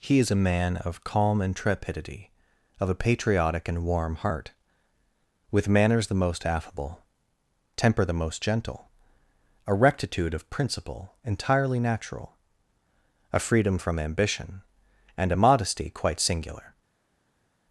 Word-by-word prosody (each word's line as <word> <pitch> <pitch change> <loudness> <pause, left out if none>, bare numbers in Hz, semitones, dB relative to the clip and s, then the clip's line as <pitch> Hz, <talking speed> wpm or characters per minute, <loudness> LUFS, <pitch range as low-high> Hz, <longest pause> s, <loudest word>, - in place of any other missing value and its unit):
He 140 - +4
is 125 -5 +4
a 100 -2 +3
man 90 0 0
of 85 -1 -8
calm 105 -1 +1
intrepidity, 95 0 -4 0.5
of 100 - -1
a 95 - +1
patriotic 90 -7 +1
and 85 -1 -3
warm 85 -2 -1
heart, - - -4 1.0
with 100 0 +1
manners 105 +1 +5
the 100 - -3
most 90 -2 0
affable, 80 -2 -5 0.7
temper 110 -2 +4
the 85 -3 -2
most 80 0 -5
gentle, 110 +2 -4 0.8
a 100 - +2
rectitude 100 - +2
of 80 - -8
principle 95 - -5
entirely 130 +4 +1
natural, 115 -2 -4 1.0
a - - +3
freedom 105 -5 +2
from 85 0 -3
ambition, 95 +3 -2 0.6
and 90 0 +1
a 90 - +1
modesty 115 -5 +4
quite - - -3
singular. 80 -3 -2
95 Hz, 125 wpm, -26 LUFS, 85-110 Hz, 1.0 s, manners